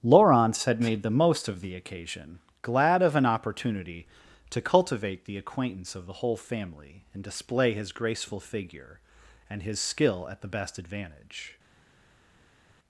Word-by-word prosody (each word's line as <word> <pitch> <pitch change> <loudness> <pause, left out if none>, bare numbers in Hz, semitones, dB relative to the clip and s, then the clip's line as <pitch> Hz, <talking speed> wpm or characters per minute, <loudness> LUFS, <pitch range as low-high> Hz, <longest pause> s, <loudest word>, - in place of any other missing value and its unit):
Laurence 120 - +8
had 120 -2 +1
made 110 -3 0
the 110 - -1
most 155 +4 +4
of 100 -5 -7
the 95 -2 -9
occasion, 85 -2 -12 0.2
glad 150 +9 +4
of 165 -4 +4
an 140 -3 +5
opportunity 105 -6 -3 0.4
to - - -4
cultivate 110 - +1
the 100 -1 -9
acquaintance 95 -3 -6
of 95 -2 -14
the 95 - -13
whole 115 +3 -3
family, 90 - -10
and 100 - -12
display 120 +5 0
his 105 -3 -7
graceful 110 0 -5
figure, 95 -4 -11 0.5
and 105 0 -9
his 105 0 -5
skill 110 - +1
at - - -15
the - - -11
best - - -7
advantage. 90 -4 -12
105 Hz, 150 wpm, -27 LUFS, 95-120 Hz, 0.5 s, Laurence